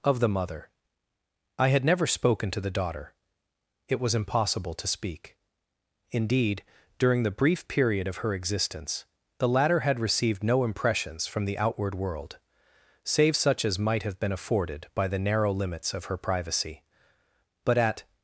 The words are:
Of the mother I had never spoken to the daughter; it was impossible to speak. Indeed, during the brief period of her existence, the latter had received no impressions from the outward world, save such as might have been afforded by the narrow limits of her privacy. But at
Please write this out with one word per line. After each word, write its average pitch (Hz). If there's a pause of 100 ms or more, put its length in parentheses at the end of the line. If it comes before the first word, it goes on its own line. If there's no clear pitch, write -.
Of 135
the 117
mother 90 (880)
I 131
had 135
never 175
spoken 110
to 98
the 95
daughter; 85 (760)
it 127
was 117
impossible 104
to -
speak. - (720)
Indeed, 113 (340)
during 123
the 104
brief 160
period 107
of 95
her 107
existence, 92 (320)
the 127
latter 139
had 127
received 110
no 123
impressions 104
from 104
the 98
outward 104
world, 90 (640)
save 151
such -
as 95
might 110
have 98
been 101
afforded 87
by 98
the 95
narrow 104
limits 95
of 92
her 92
privacy. 85 (840)
But 120
at 117 (200)